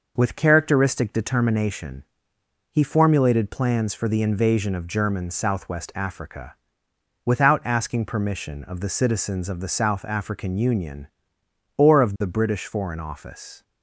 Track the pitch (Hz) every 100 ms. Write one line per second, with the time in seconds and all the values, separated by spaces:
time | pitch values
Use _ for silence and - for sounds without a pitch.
0 | _ - 123 - 156 156 151 139 135 -
1 | 117 143 - 127 117 110 107 - 73 67
2 | - _ _ _ _ _ _ - 143 156
3 | 160 151 127 117 104 - 123 117 110 -
4 | 113 110 110 101 113 113 101 92 85 110
5 | 104 95 87 - 107 98 - 87 - 92
6 | 98 - 80 - 65 _ _ _ _ _
7 | _ _ - 123 143 151 - 120 - 120
8 | 107 107 104 95 - 71 73 90 98 -
9 | 127 110 - 95 90 87 90 - 110 98
10 | 104 107 - 101 95 92 123 113 80 71
11 | 69 _ _ _ _ _ _ - 147 151
12 | 117 101 95 110 110 101 - 107 92 82
13 | 78 73 69 - - - _ _